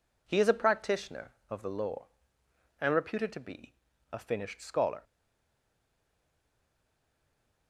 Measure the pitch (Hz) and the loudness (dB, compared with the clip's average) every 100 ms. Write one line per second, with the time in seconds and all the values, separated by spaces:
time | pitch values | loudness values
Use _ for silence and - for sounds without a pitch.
0 | _ _ _ 185 208 226 220 214 - 196 | _ _ _ 4 6 6 4 2 0 -2
1 | - 60 - _ _ 104 98 98 104 - | -2 -12 -14 _ _ -6 -4 -2 -4 -4
2 | - _ _ _ _ _ _ _ 143 156 | -12 _ _ _ _ _ _ _ 2 2
3 | 160 214 214 151 123 - - _ _ _ | 0 -4 -4 -6 -12 -16 -18 _ _ _
4 | _ 113 - 107 101 - - 156 98 - | _ -12 -4 -2 -2 -10 -4 2 2 0
5 | - _ _ _ _ _ _ _ _ _ | -14 _ _ _ _ _ _ _ _ _
6 | _ _ _ _ _ _ _ _ _ _ | _ _ _ _ _ _ _ _ _ _
7 | _ _ _ _ _ _ | _ _ _ _ _ _